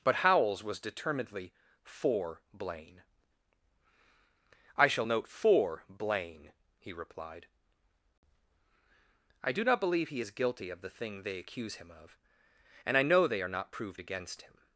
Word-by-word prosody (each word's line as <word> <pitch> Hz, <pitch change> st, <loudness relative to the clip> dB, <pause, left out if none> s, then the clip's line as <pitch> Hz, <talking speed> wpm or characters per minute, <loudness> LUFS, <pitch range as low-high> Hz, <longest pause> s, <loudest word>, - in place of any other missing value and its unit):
But -, -, +5 dB
Howells 110 Hz, -, +5 dB
was 105 Hz, -1 st, -6 dB
determinedly 110 Hz, -, -5 dB, 0.3 s
for 80 Hz, -1 st, -2 dB
Blaine. 85 Hz, +3 st, -10 dB, 1.7 s
"I -, -, +9 dB
shall -, -, +1 dB
note 115 Hz, 0 st, -1 dB
for -, -, +4 dB
Blaine," 95 Hz, -7 st, -4 dB, 0.3 s
he -, -, -12 dB
replied. -, -, -12 dB, 1.9 s
"I -, -, +1 dB
do 215 Hz, -, -1 dB
not 250 Hz, -1 st, +5 dB
believe 175 Hz, -4 st, +1 dB
he 135 Hz, -5 st, -6 dB
is 115 Hz, -4 st, -4 dB
guilty 125 Hz, -4 st, -2 dB
of 90 Hz, -, -10 dB
the -, -, -10 dB
thing 105 Hz, -4 st, -9 dB
they 95 Hz, -1 st, -5 dB
accuse 110 Hz, +4 st, -8 dB
him 85 Hz, 0 st, -18 dB
of, 85 Hz, 0 st, -22 dB, 0.7 s
and 125 Hz, +3 st, +3 dB
I 135 Hz, -, +9 dB
know 175 Hz, +5 st, +7 dB
they 100 Hz, -, -1 dB
are 90 Hz, -, -2 dB
not 90 Hz, +1 st, -6 dB
proved 100 Hz, -5 st, -9 dB
against 90 Hz, 0 st, -8 dB
him. -, -, -27 dB
105 Hz, 145 wpm, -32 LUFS, 90-125 Hz, 1.9 s, I